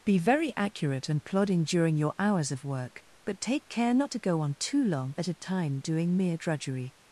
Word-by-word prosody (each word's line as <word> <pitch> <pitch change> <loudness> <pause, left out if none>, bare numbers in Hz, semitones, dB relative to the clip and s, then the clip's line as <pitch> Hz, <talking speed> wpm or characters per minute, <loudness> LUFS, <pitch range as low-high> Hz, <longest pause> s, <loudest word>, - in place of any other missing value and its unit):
Be 205 -3 +5
very 260 - +4
accurate 160 -10 -2
and 150 -2 0
plodding 195 -3 +2
during 165 +1 +3
your 150 0 +1
hours 190 -7 +2
of 140 -1 -6
work, 130 -3 -7 0.2
but 205 -2 -5
take 265 +9 -1
care 235 +2 +1
not 275 +3 +3
to 245 - -3
go 180 -6 +1
on 145 -2 -1
too 285 - +1
long 140 - 0
at 175 - -3
a 175 - -1
time 165 -5 -3
doing 165 +4 0
mere 180 -3 +1
drudgery. 135 -6 -4
170 Hz, 210 wpm, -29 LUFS, 145-205 Hz, 0.2 s, Be